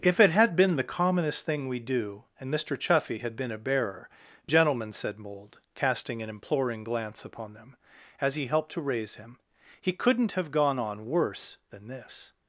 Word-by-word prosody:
'If 180 Hz, +1 st, +4 dB
it 210 Hz, -5 st, +10 dB
had 215 Hz, 0 st, +5 dB
been 185 Hz, -2 st, +5 dB
the 130 Hz, -, -3 dB
commonest 175 Hz, -4 st, +2 dB
thing 150 Hz, -4 st, -2 dB
we 125 Hz, -1 st, -3 dB
do, 115 Hz, -4 st, -4 dB, 0.2 s
and 130 Hz, -, -8 dB
Mister 150 Hz, 0 st, -1 dB
Chuffey 155 Hz, -6 st, +2 dB
had 120 Hz, -2 st, -6 dB
been 125 Hz, 0 st, -4 dB
a 110 Hz, -, -6 dB
Bearer, 120 Hz, -3 st, -2 dB, 0.4 s
gentlemen,' 140 Hz, -9 st, +4 dB
said 105 Hz, +1 st, -4 dB
Mould, 100 Hz, -1 st, -14 dB, 0.2 s
casting 115 Hz, -2 st, -1 dB
an 110 Hz, -, -7 dB
imploring 115 Hz, +1 st, -3 dB
glance 115 Hz, -2 st, -4 dB
upon 110 Hz, -2 st, -11 dB
them, 110 Hz, +5 st, -21 dB, 0.5 s
as 135 Hz, 0 st, +2 dB
he 145 Hz, -4 st, -2 dB
helped 155 Hz, +3 st, 0 dB
to 170 Hz, -, -5 dB
raise 120 Hz, -7 st, -2 dB
him, 115 Hz, +4 st, -18 dB, 0.4 s
'he 185 Hz, -, +1 dB
couldn't 240 Hz, +4 st, +2 dB
have 180 Hz, -5 st, -3 dB
gone 145 Hz, -3 st, +2 dB
on 105 Hz, -2 st, -5 dB
worse 165 Hz, +8 st, -1 dB
than 100 Hz, +1 st, -17 dB
this. 130 Hz, -2 st, -10 dB
130 Hz, 190 wpm, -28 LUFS, 110-155 Hz, 0.5 s, it